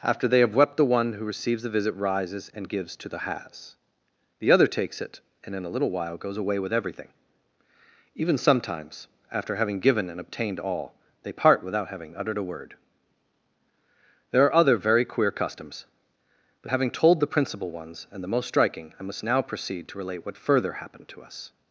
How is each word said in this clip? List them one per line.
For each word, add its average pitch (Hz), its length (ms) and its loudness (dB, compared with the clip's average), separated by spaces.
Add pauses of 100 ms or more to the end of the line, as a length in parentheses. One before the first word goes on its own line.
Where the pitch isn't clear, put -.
After 120 240 0
they 123 120 6
have 113 160 4
wept 143 220 4
the 151 80 6
one 120 280 2
who 104 120 -6
receives 110 360 -2
the 117 80 -6
visit 107 260 0
rises 95 600 -2
and 101 120 -8
gives 92 280 -6
to - 140 -12
the 85 100 -8
has. - 560 -10 (640)
The 110 120 4
other 180 140 10
takes 104 340 -2
it, - 220 -8 (220)
and 98 100 -8
in 95 100 -4
a 87 60 -6
little 120 220 0
while 85 260 -4
goes 98 200 -6
away 101 200 0
with 95 160 -2
everything. 104 360 -4 (1040)
Even 160 220 2
sometimes, 104 720 0 (240)
after 104 260 -4
having 104 220 -2
given 107 300 4
and 87 100 -8
obtained 98 400 -6
all, 85 360 -4 (260)
they 101 100 -8
part - 320 0
without 95 260 -4
having 82 260 -12
uttered 101 240 -6
a 101 40 -4
word. 82 300 -10 (1600)
There 127 120 6
are 139 120 4
other 151 200 8
very 110 300 4
queer 107 240 0
customs, - 560 -6 (760)
but - 80 -6
having 127 220 0
told 165 280 6
the 143 80 2
principal 98 440 -2
ones 82 380 -12
and 98 140 -10
the 90 60 -6
most 123 180 -2
striking, 98 540 0
I - 20 -10
must 98 220 -8
now 123 180 2
proceed 98 480 -8
to - 100 -12
relate 92 280 -6
what 101 100 -8
further 110 360 2
happened - 360 -14
to - 140 -16
us. - 300 -16 (180)